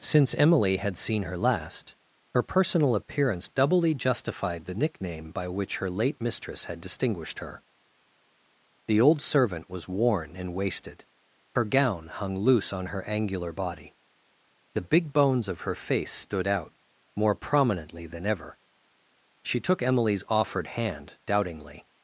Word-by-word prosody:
Since 145 -4 +6
Emily 145 - +5
had 95 -2 -3
seen 110 +1 +2
her 90 0 -6
last, - - -1 0.4
her 125 - +4
personal 170 -7 +2
appearance 110 - -1
doubly 165 +4 +3
justified 100 - -2
the 90 +3 -7
nickname 90 - -4
by 90 0 -5
which 95 +2 -3
her 95 - -2
late 115 +9 -1
mistress 120 0 -2
had - - -8
distinguished - - -1
her. - - -11 1.2
The 110 0 +3
old 150 +5 +6
servant 115 - +2
was 90 -1 -9
worn 95 -5 0
and 90 -1 -7
wasted; 95 -1 -2 0.5
her 125 - +2
gown 110 -8 +1
hung 95 +1 -5
loose 110 0 +3
on 95 -1 -4
her 95 0 -6
angular 95 -5 -3
body; - - -7 0.8
the - - -1
big 155 - +2
bones 135 -6 +3
of 90 -3 -5
her - - -3
face - - -1
stood 95 -2 0
out, 100 -5 -1 0.4
more 105 0 +3
prominently 90 - 0
than 85 +3 -10
ever. 105 -5 -3 0.9
She 120 - 0
took 185 -3 +1
Emily's 115 -6 +2
offered 110 -1 0
hand 95 -11 -4
doubtingly. 80 -8 -3
105 Hz, 145 wpm, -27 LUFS, 90-130 Hz, 1.2 s, Since